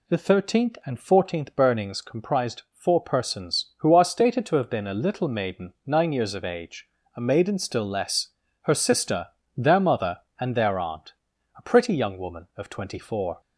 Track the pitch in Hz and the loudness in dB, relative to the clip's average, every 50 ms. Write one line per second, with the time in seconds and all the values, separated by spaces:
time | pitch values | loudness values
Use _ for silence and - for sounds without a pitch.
0 | _ _ 175 165 - - 196 196 196 - - 226 247 240 - - - - 117 - | _ _ -4 -2 2 2 2 2 2 0 0 0 0 0 -4 -8 -10 -10 -10 -10
1 | - - 185 190 185 - - 160 139 - _ - 135 127 120 110 101 98 98 - | 0 4 4 4 4 2 -4 -6 -6 -6 _ 2 4 4 4 2 -4 -6 -8 -10
2 | - - - 113 - - 151 131 123 117 - - _ _ _ - - 180 175 165 | -12 -10 -12 -12 -6 -2 -2 -2 -2 -4 -6 -10 _ _ _ -4 0 2 2 2
3 | - - - 131 117 - - 104 92 85 85 95 - _ _ _ - 151 165 175 | 2 0 -2 -2 -2 -2 -8 -8 -8 -4 -4 -4 -4 _ _ _ 4 6 6 6
4 | 175 175 - - 233 247 240 254 220 - 165 143 123 - 123 110 101 101 98 104 | 6 4 2 2 2 2 2 0 -4 0 -2 -2 -2 -2 -4 -4 -4 -4 -4 -2
5 | 139 190 - - 185 147 117 107 98 92 92 - 90 95 _ _ _ 135 143 160 | -2 -4 -2 -2 -4 -4 -2 -4 -4 -6 -6 -10 -14 -14 _ _ _ -2 0 0
6 | 170 165 147 127 113 98 95 95 90 90 87 85 85 - - - - _ _ _ | 0 0 0 -2 -2 -2 -4 -6 -6 -6 -6 -6 -10 -12 -16 -20 -20 _ _ _
7 | _ _ _ 120 120 120 135 160 175 202 208 185 - - - 120 107 98 98 98 | _ _ _ -6 0 2 2 2 2 2 0 -4 -4 -4 -4 -4 -2 -2 -4 -4
8 | 95 - - - - _ _ _ _ _ _ _ _ - 151 - - - 240 - | -4 -2 -4 -4 -4 _ _ _ _ _ _ _ _ 0 0 2 2 2 2 2
9 | - - 107 87 85 - _ _ _ _ _ - 117 135 175 196 196 170 135 110 | 2 -2 -4 -4 -4 -10 _ _ _ _ _ 0 4 4 4 4 4 2 2 2
10 | - 87 85 - _ _ _ - 127 127 120 120 113 104 98 92 87 80 80 82 | 0 -4 -4 -6 _ _ _ -6 -6 -2 0 2 2 2 2 0 -4 -4 -6 -10
11 | _ - _ _ _ _ _ _ _ _ _ - _ - - 240 240 - 190 135 | _ -20 _ _ _ _ _ _ _ _ _ -20 _ 4 4 4 4 4 0 0
12 | 117 101 95 92 92 90 85 85 85 _ _ - 101 - - - 101 98 - 92 | 0 -2 -4 -6 -10 -10 -10 -12 -16 _ _ -14 -14 -10 -8 -10 -8 -8 -8 -12
13 | - - 113 107 95 87 80 - _ _ _ | -8 -6 -4 -4 -4 -4 -6 -8 _ _ _